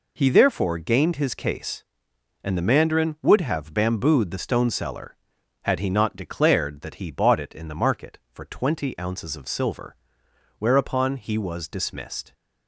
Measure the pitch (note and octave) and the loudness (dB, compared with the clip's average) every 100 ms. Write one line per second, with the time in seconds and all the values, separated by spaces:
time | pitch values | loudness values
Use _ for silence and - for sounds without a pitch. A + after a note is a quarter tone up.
0 | _ - C3+ D#3 C4+ - F#2 E2+ E2 A#2 | _ 0 4 6 6 4 -2 0 2 2
1 | D#3+ C#3+ C#3 - G#2+ C#2+ - - _ _ | 2 0 -4 -2 -4 -4 -8 -12 _ _
2 | _ _ _ _ G2+ F2+ F#2 C#3 D#3+ D#3+ | _ _ _ _ -2 0 4 4 4 0
3 | D#3+ D3+ C3+ G#3 C#3 E2 D2+ D#2+ A2+ A2+ | -2 0 4 4 4 -4 -2 0 2 2
4 | C3+ D3 F#2+ F#2 - A#2+ B2 - D#2 A1 | 4 2 2 -4 -2 0 0 -2 -6 -8
5 | - _ _ _ _ _ - F2+ G2 G2+ | -14 _ _ _ _ _ -2 0 0 2
6 | G#2+ - F2 - D#3 G#2 D2 D2 E2 - | 0 -2 -12 0 2 2 0 -8 -12 -8
7 | F2 C#2+ A2 F#2+ C#2+ - D#2+ D#2 B2 B2 | -10 0 2 2 -2 -10 -10 -2 -2 -2
8 | - - _ - - - C3 D#3+ C#3 - | -10 -18 _ -16 -14 -4 -2 -2 -4 -4
9 | F2+ F2+ E2 D2+ C#2 - B2+ - G1+ _ | -6 -6 -8 -10 -8 -2 -2 -4 -14 _
10 | _ _ _ _ _ _ A2 C3+ - C3 | _ _ _ _ _ _ 2 2 2 0
11 | C3 C3+ A2+ A2 F#2+ F2 E2+ F#2+ - D2 | 0 -2 -4 -2 -2 -6 -8 -8 -6 -8
12 | A1+ - - _ _ _ | -10 -12 -14 _ _ _